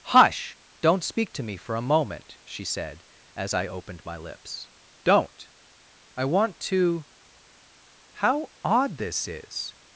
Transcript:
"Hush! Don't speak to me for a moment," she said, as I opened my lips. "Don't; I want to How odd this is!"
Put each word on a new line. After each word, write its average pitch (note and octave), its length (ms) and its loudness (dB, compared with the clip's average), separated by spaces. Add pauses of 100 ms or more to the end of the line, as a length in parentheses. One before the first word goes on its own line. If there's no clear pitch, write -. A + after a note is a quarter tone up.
"Hush! - 520 4 (240)
Don't E3+ 220 4
speak - 300 -4
to C3 100 -6
me G#2 140 -6
for A2+ 180 -6
a A2+ 60 -2
moment," B2 640 -2
she - 220 -10
said, D#2+ 380 -6 (320)
as G2 180 -4
I F#2 140 -2
opened F#2 360 -10
my E2+ 140 -10
lips. - 520 -12 (340)
"Don't; - 460 2 (680)
I B2+ 80 -2
want F#3+ 360 0
to F3 440 0 (1080)
How C#4+ 380 0 (120)
odd A3 340 2
this G2 300 -4
is!" - 480 -10 (200)